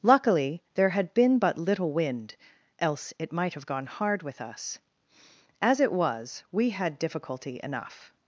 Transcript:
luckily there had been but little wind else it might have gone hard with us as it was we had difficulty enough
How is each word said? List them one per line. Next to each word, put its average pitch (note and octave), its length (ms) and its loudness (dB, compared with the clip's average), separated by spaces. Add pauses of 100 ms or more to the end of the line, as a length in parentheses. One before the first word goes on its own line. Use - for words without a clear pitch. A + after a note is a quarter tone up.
luckily F#3 600 4 (120)
there F#3+ 160 4
had F#3 240 -2
been B3+ 240 6
but F#3+ 200 2
little F3+ 340 0
wind B2+ 420 -2 (440)
else D3+ 400 -2
it D#3+ 140 -6
might F3 220 -2
have C#3+ 120 -12
gone - 200 -4
hard G#3 360 -2
with C#3+ 180 -10
us - 380 -10 (840)
as B3+ 200 4
it C4+ 100 4
was B2+ 640 -2
we A3+ 180 2
had F3+ 280 -4
difficulty C3+ 640 -6
enough - 500 -10 (140)